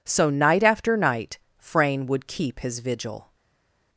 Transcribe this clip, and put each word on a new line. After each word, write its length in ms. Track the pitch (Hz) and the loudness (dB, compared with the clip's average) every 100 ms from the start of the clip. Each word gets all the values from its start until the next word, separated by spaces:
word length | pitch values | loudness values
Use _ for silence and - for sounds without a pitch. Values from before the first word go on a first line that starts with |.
So, 260 | - - 156 | -4 0 2
night 320 | 143 147 175 | 4 4 6
after 340 | 220 220 233 226 | 4 2 0 2
night, 400 | 156 117 104 - _ _ | 0 -2 -8 -14 _ _
Frayne 480 | - 165 147 135 131 | -2 2 2 0 -2
would 200 | 135 - | -4 -4
keep 340 | - 139 - | -6 -6 -4
his 200 | 131 120 | -8 -6
vigil. 500 | 123 117 117 107 - _ _ _ _ _ _ | -6 -6 -8 -12 -18 _ _ _ _ _ _